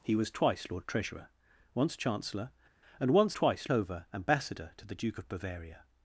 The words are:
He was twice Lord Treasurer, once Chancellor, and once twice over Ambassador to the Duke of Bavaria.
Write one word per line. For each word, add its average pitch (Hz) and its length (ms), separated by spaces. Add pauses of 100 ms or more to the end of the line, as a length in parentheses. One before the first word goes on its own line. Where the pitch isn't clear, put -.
He 110 120
was 107 160
twice - 400
Lord 90 160
Treasurer, 85 420 (460)
once 139 200
Chancellor, 107 560 (480)
and 131 100
once 202 240
twice - 400
over 95 420
Ambassador 101 640
to - 100
the 101 100
Duke 113 240
of - 100
Bavaria. 87 580 (180)